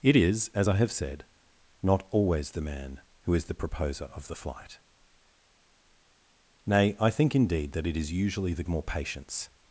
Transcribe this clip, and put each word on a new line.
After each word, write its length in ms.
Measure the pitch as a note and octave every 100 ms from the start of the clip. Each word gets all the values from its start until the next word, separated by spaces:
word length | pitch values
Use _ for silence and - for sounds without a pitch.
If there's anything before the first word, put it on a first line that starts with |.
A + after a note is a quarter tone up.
It 140 | C3+
is, 340 | C#3+ F2 A2 -
as 140 | G#2 G2+
I 80 | G2
have 140 | A#2
said, 340 | - C#2+ C#2+ - _ _ _ _ _
not 260 | F#2+ F#2+ -
always 400 | A2 G2 D#2+ D2+
the 100 | E2
man 400 | D2+ C#2+ C2+ C2+ _ _
who 100 | -
is 120 | F2 -
the 80 |
proposer 520 | - D#2+ - D2 C#2 C#2+
of 220 | D#2 -
the 80 | -
flight. 440 | D2 C2 - - _ _ _ _ _ _ _ _ _ _ _ _ _ _ _ _ _ _ -
Nay, 300 | G2+ G2+ G#2
I 100 | A2
think 260 | - D3+ C#3
indeed 380 | G#2+ E2+ D2
that 140 | D#2+ E2
it 100 | D#2
is 140 | D2+
usually 420 | F2 G2 G2 F#2+
the 100 | E2 E2+
more 140 | E2
patience.' 680 | - - C#2+ C#2 C2+ - - _ _